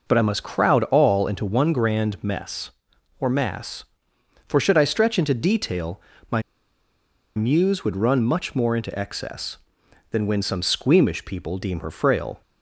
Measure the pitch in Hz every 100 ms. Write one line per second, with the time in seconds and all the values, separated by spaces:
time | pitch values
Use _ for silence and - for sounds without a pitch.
0 | _ 117 104 101 - - - 135 107 139
1 | 135 98 98 98 101 113 156 139 113 107
2 | 107 98 101 101 - - - _ _ _
3 | _ _ 131 135 113 95 - - - _
4 | _ _ _ _ _ 143 - 160 143 -
5 | 226 - 151 120 151 220 - 90 82 92
6 | _ - - 113 - _ _ _ _ _
7 | _ _ _ 107 113 156 190 196 107 92
8 | 113 135 113 175 - 135 117 117 110 -
9 | 101 - - - - - _ _ _ _
10 | _ 110 104 104 - 95 90 - 127 180
11 | 113 - - 92 78 95 98 85 82 -
12 | 139 101 58 - _ _